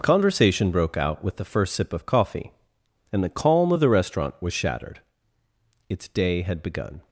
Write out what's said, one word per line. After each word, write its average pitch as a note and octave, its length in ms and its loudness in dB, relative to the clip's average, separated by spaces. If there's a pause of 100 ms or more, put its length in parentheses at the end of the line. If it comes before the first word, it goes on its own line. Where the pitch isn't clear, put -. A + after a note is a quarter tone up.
Conversation D3 680 4
broke E2 260 0
out D#2 260 -2
with - 140 -4
the - 80 -8
first - 300 -2
sip - 180 -4
of E2+ 140 -8
coffee, - 440 0 (600)
and G2 100 0
the F2+ 60 0
calm E3+ 460 2
of E3+ 80 0
the D3 80 4
restaurant F2+ 520 0
was F2 140 -4
shattered. - 460 -6 (920)
Its - 160 -6
day F2 360 0
had F2 200 -4
begun. D2 500 -8